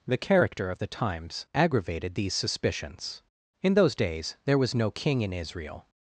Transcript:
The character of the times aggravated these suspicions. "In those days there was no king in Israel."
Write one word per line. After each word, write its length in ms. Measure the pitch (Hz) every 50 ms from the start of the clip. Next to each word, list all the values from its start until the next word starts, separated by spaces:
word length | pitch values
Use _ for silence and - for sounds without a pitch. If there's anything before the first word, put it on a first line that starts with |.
| _
The 100 | - 123
character 540 | - - - 196 180 123 - - - 101 92
of 100 | 90 -
the 80 | 104
times 600 | - - - 127 104 85 82 82 85 - - - _
aggravated 600 | - 135 165 175 - 113 87 - 85 82 80 92 90
these 180 | - 101 95
suspicions. 880 | - - - 104 - - - 104 87 - - 73 73 - - - - - _ _ _ _ _ _ _ _
"In 120 | - 190 196
those 220 | 202 190 143 -
days 400 | - 113 87 80 80 80 - - _ _
there 120 | 139 139 139
was 160 | 131 110 -
no 160 | 120 110 104
king 320 | - - - 156 139 123
in 100 | 107 98
Israel." 560 | 90 90 82 - - 92 78 - 80 90 - _ _ _